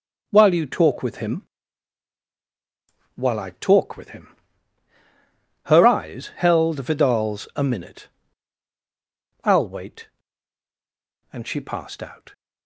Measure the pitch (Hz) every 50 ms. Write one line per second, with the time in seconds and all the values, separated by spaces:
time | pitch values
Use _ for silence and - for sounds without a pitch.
0 | _ _ _ _ _ _ - 208 214 196 175 170 156 147 - - 170 151 - -
1 | - 117 - - 117 104 127 180 _ _ _ _ _ _ _ _ _ _ _ _
2 | _ _ _ _ _ _ _ _ _ _ _ _ _ _ _ _ _ _ _ _
3 | _ _ _ - 123 131 113 107 98 95 - _ - - 196 190 - _ - -
4 | - - - - - - _ _ _ _ _ _ _ _ _ _ _ _ _ _
5 | _ _ _ _ _ _ _ _ _ _ _ _ _ - 151 165 196 240 220 120
6 | 82 78 80 113 - - - - - 175 170 165 160 165 160 139 127 - 156 139
7 | 151 131 120 110 110 107 104 101 - - _ - 143 135 120 92 80 - - -
8 | - _ _ _ _ _ _ _ _ _ _ _ _ _ _ _ _ _ _ _
9 | _ _ _ _ _ _ _ _ _ 214 196 165 120 95 95 95 92 107 _ -
10 | - _ _ _ _ _ _ _ _ _ _ _ _ _ _ _ _ _ _ _
11 | _ _ _ _ _ _ - 123 113 - - 147 135 - - 90 76 - - -
12 | 90 - - - _ - - _ _ _ _ _ _